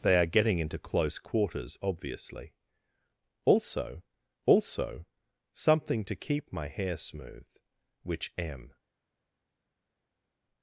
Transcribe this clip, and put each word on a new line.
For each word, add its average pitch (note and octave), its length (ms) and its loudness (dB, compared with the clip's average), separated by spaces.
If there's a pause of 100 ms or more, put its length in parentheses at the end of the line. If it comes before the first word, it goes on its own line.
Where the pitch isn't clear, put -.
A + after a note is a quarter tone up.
They F#2 160 6
are F2 80 6
getting G#2 340 2
into D#2+ 200 -2
close D#2+ 400 0
quarters, F#2 640 -2
obviously. D2 720 -6 (920)
Also D2+ 560 2 (440)
also, D#2+ 580 2 (500)
'Something D3+ 520 2
to G2+ 100 -4
keep - 360 -4
my D#2 160 -4
hair F2+ 300 -4
smooth, B1 500 -12 (560)
which - 340 -4
M. C#2 360 -6 (1900)